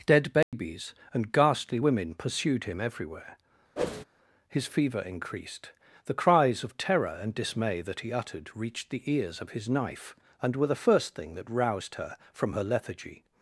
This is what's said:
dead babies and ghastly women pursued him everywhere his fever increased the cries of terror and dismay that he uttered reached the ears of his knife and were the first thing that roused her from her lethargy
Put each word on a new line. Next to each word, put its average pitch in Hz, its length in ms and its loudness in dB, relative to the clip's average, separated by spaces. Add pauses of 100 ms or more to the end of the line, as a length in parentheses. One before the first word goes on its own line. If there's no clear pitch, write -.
dead 151 260 6
babies 92 600 -2 (180)
and 113 180 0
ghastly 143 480 4
women 113 380 2
pursued 131 500 -2
him 90 140 -6
everywhere - 580 -8 (1120)
his 135 180 -2
fever 127 340 -2
increased - 720 -10 (340)
the 139 100 -4
cries 151 480 6
of - 140 -10
terror 107 400 0
and 107 160 -4
dismay 110 480 -2
that 92 200 -6
he 113 120 -8
uttered 95 420 -6
reached 113 360 -8
the 127 200 -6
ears 113 300 0
of 101 100 -10
his 110 180 -6
knife 127 460 -2 (280)
and 127 120 0
were 143 120 2
the 143 80 2
first - 400 4
thing 80 200 -10
that 95 140 -10
roused 117 460 0
her 78 220 -8 (160)
from 113 200 0
her 101 120 0
lethargy - 600 -4 (160)